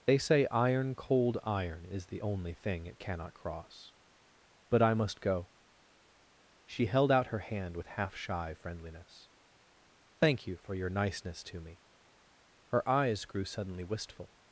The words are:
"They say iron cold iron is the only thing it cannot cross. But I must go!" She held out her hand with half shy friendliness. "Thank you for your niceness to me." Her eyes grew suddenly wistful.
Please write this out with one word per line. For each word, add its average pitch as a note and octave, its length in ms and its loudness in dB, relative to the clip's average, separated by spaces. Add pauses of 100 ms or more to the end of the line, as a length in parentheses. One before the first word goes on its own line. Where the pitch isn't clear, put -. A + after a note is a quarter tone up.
"They C3+ 120 6
say C#3 300 4
iron B2+ 480 2
cold A#2+ 480 2
iron F2 420 -2
is F#2+ 220 -8
the - 140 -8
only F#2+ 320 -4
thing E2+ 340 -4
it E2 120 -14
cannot E2+ 360 -8
cross. - 600 -10 (760)
But A2+ 120 6
I A2+ 120 8
must A2 260 0
go!" F#2 280 0 (1160)
She - 200 0
held C3+ 240 4
out C3 180 4
her G#2+ 120 -4
hand F#2 360 -6
with E2+ 100 -6
half G2+ 280 -6
shy E2+ 400 -6
friendliness. E2 760 -14 (840)
"Thank D3 300 4
you F#2 100 -6
for - 180 -10
your F#2 160 -2
niceness F#2+ 540 -2
to - 160 -12
me." E2 220 -16 (840)
Her - 200 0
eyes C3 380 2
grew G2 180 -4
suddenly F#2+ 400 -6
wistful. - 500 -8 (180)